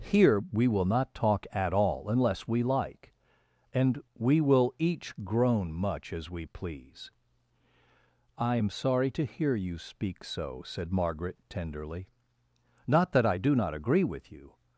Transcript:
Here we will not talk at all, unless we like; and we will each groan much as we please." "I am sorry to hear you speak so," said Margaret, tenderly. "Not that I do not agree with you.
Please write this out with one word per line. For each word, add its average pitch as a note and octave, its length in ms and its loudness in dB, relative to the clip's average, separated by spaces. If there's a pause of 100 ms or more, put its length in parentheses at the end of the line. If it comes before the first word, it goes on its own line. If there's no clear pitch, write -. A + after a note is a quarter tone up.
Here C#3+ 500 4
we A2+ 160 2
will G2+ 180 2
not A#2 280 0
talk G#2 400 0
at F#2 200 0
all, F2+ 360 0
unless A#2 380 0
we A#2 160 0
like; A#2+ 500 -4 (600)
and C3 280 2 (160)
we C#3 240 2
will C3+ 360 4
each E3 360 -4 (100)
groan G#2+ 480 0
much E2+ 400 -4
as E2 180 -8
we F2 160 -8
please." D2 680 -12 (1300)
"I A#2+ 200 0
am A2 160 2
sorry C3 400 0
to D#3 140 -4
hear C#3+ 300 -2
you F2+ 220 -4
speak - 480 -8
so," C2+ 400 -8
said F2 280 -6
Margaret, F2 440 -2 (120)
tenderly. D#2+ 600 -8 (760)
"Not E3 260 2
that A#2+ 140 6
I F#2 120 2
do C3 200 2
not F2+ 180 0
agree A#2 300 0
with D#2+ 260 -6
you. C#2 240 -20 (240)